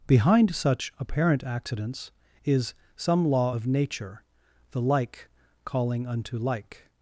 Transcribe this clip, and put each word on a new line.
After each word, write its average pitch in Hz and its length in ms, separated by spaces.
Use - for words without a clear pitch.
Behind 175 480
such - 440
apparent 151 440
accidents 120 680
is 131 300
some 170 300
law 127 320
of 117 140
nature, 131 560
the 123 100
like 131 480
calling 123 420
unto 117 300
like. 117 500